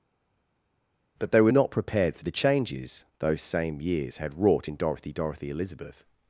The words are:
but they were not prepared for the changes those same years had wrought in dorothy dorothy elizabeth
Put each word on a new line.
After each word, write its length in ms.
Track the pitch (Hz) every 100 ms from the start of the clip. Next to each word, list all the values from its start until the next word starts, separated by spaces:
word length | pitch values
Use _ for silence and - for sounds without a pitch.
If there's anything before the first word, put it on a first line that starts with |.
| _ _ _ _ _ _ _ _ _ _ _ _
but 120 | 107
they 100 | 113
were 120 | 110
not 200 | 131 131
prepared 460 | - - 110 85 -
for 80 |
the 80 | -
changes 720 | - 139 143 113 65 64 - - _
those 240 | 78 78
same 380 | - 87 82 73
years 360 | 80 85 65 -
had 220 | 76 73
wrought 300 | 101 73 -
in 100 | 73
dorothy 360 | 82 71 78
dorothy 380 | 71 78 73 71
elizabeth 540 | 73 95 80 71 - _ _